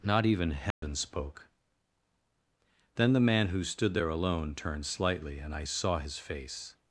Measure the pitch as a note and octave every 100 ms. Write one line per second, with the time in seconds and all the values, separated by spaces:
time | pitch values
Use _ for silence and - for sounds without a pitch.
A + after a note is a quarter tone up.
0 | G2+ G#2+ A2+ G2+ E2+ C#2 F2+ - D2 C#2+
1 | - - D2 - - _ _ _ _ _
2 | _ _ _ _ _ _ _ _ _ -
3 | A#2+ C3 A#2+ A2 G2+ F#2+ E2 - G#2+ F2+
4 | E2 D#2+ F2+ E2+ D2+ C#2+ E2 D2+ D2 -
5 | F#2 F2+ D2 C#2+ D2 D2+ D#2 - G2 E2+
6 | C#2+ - - D2 C2 - - - _